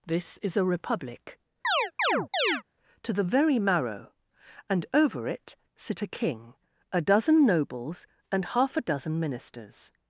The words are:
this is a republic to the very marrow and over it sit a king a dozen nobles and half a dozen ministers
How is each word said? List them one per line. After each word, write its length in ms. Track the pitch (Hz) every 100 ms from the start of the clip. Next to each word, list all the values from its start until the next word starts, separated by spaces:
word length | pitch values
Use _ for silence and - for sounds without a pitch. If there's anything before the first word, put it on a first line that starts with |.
| -
this 320 | 165 - -
is 180 | 190 196
a 60 |
republic 760 | 185 180 - 214 127 120 - - _ _ - 659 415 - 571 494 - 719 480 277 - _ _ _
to 120 | -
the 100 | 196
very 340 | 180 254 311 254
marrow 540 | 196 175 123 101 - _ _ _ - - _
and 180 | 190 151
over 360 | 294 302 127 117
it 280 | - - - _
sit 280 | - - 196
a 60 | 208
king 460 | - 202 113 117 - _ _ _
a 80 | 180
dozen 460 | 156 202 220 311 269
nobles 600 | 170 143 123 123 175 - _ _
and 160 | 190 180
half 300 | 240 269 320
a 60 |
dozen 360 | 240 143 156 160
ministers 760 | 160 123 - 120 107 - - _